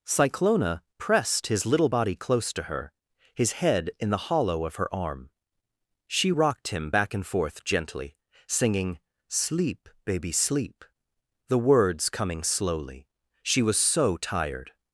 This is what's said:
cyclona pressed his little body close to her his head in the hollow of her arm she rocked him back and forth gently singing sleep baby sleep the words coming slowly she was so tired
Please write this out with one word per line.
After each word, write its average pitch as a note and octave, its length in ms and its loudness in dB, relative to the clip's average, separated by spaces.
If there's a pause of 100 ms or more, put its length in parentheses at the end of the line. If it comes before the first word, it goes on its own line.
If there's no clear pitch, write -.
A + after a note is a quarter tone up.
cyclona C#3+ 760 0 (140)
pressed - 500 0
his G#2 180 0
little D3 240 4
body A2+ 280 0
close A#2+ 380 -2
to E2 100 -4
her D2 300 -8 (420)
his A#2 180 0
head G#2 460 0
in G#2+ 100 -2
the G2+ 200 -2
hollow F#2 360 0
of D#2+ 120 -8
her - 160 -4
arm D2+ 360 -6 (800)
she - 240 0
rocked D#3 400 0
him D#2 220 -4
back G2+ 240 0
and F#2+ 120 -4
forth D#2+ 400 -4
gently D2+ 500 -4 (320)
singing G2 520 0 (280)
sleep - 640 -4 (160)
baby F2+ 260 -2
sleep - 540 -2 (640)
the B2+ 100 4
words A#2 500 4
coming E2+ 340 -4
slowly D2+ 640 -4 (360)
she - 180 0
was A2 160 2
so A2+ 400 2
tired C#2+ 540 -6 (220)